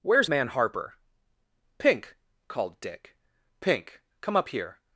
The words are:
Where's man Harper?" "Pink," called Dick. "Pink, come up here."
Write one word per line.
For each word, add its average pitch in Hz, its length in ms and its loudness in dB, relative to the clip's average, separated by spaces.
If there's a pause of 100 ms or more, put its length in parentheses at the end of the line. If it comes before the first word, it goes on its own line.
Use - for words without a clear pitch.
Where's 240 300 4
man 139 200 2
Harper?" 110 460 -2 (840)
"Pink," - 380 2 (320)
called 95 320 -6
Dick. - 360 -14 (440)
"Pink, - 420 -4 (180)
come 208 160 -4
up 180 120 0
here." 90 320 -8 (140)